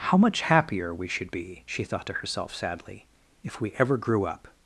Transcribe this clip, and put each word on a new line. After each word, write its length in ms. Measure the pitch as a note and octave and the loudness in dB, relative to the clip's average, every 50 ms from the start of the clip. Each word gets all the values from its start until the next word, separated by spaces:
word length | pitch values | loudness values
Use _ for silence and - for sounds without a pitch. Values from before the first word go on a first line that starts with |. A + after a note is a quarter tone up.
| - | 2
'How 120 | - - | 4 6
much 240 | F#3 G#3+ A#3 - - | 6 6 6 4 0
happier 520 | - - D#3+ E3 D#3 - G#2+ F#2 F2 E2+ E2+ | 2 6 6 6 6 4 -4 -4 -4 -4 -6
we 140 | E2+ F#2 | -6 -6
should 240 | F2+ - - F#2+ F2+ | -6 -6 -6 -6 -6
be,' 320 | - F2+ E2+ F#2 F2+ - - | -6 -8 -8 -8 -14 -18 -14
she 180 | - - - G2+ | -10 -8 -8 -4
thought 220 | - G#2+ G2 - | -4 -4 -6 -6
to 60 | - G2 | -6 -8
herself 400 | - - - - G2+ F2 E2+ - | -6 -6 -6 -6 -6 -6 -8 -8
sadly, 520 | - - F2 F2 E2+ - - G2 G#2 _ _ _ _ _ _ _ _ - | -6 -4 -4 -6 -6 -10 -16 -18 -18 _ _ _ _ _ _ _ _ -12
'if 180 | - - - | -12 -6 -4
we 120 | A2+ G#2 - | -6 -6 0
ever 180 | - C3 B2 C#3 | 0 2 2 2
grew 280 | A#2 - A#2+ A2+ G#2 F#2+ | 0 2 2 2 2 2
up!' 240 | E2+ D#2+ - - - _ _ _ | 0 -4 -8 -14 -20 _ _ _